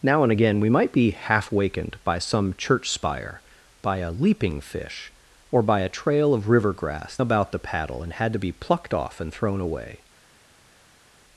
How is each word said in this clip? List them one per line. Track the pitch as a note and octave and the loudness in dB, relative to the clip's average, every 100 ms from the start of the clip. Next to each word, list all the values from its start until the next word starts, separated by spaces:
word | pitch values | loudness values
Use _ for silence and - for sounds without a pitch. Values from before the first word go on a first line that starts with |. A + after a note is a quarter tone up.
Now | C3+ D3+ | 4 4
and | B2+ | 4
again | A2 A2+ G#2 | 4 4 4
we | G#2+ | 4
might | C3+ B3 | 4 2
be | C#3 A2+ | 2 2
half | - - A2 - | 0 2 2 2
wakened | G2+ G2 F#2 F2 - | 0 0 -2 -8 -4
by | - F2 | -2 -2
some | - A2 G2 | -2 0 0
church | F2+ - B2+ - | -4 0 0 0
spire, | - E2 C2+ G#1 - - - _ _ | -4 -4 -6 -10 -14 -20 -20 _ _
by | G2 F#2+ | -4 -2
a | F2 | -4
leaping | E2+ F#3 - G2+ D2 | 0 0 2 0 -2
fish, | - - - - - - _ - _ | -8 -10 -10 -14 -16 -20 _ -20 _
or | B2+ | 2
by | G#2+ G#2 | 4 2
a | F#2+ | 0
trail | - - D3 D3 | -2 0 2 2
of | A#2+ G#2 | 2 4
river | A#2+ G#2 | 4 4
grass | F2 D#2 D2+ D#2+ - | -2 -6 -6 -10 -4
about | B2 G#2+ G2 | 0 2 0
the | F2+ | -4
paddle | - E2+ D2 B1+ | -4 -6 -4 -6
and | E2+ | -10
had | - A2+ | -4 -2
to | A2 | -2
be | F#2 | -4
plucked | D#2+ - E3+ - | -6 -4 -4 0
off | E2 C2 - | -4 -4 -8
and | D#2+ | -10
thrown | - A2 G2 | -4 -2 -2
away. | F2 D2 A1 - _ _ _ _ _ _ _ _ _ _ _ _ _ | -4 -6 -10 -16 _ _ _ _ _ _ _ _ _ _ _ _ _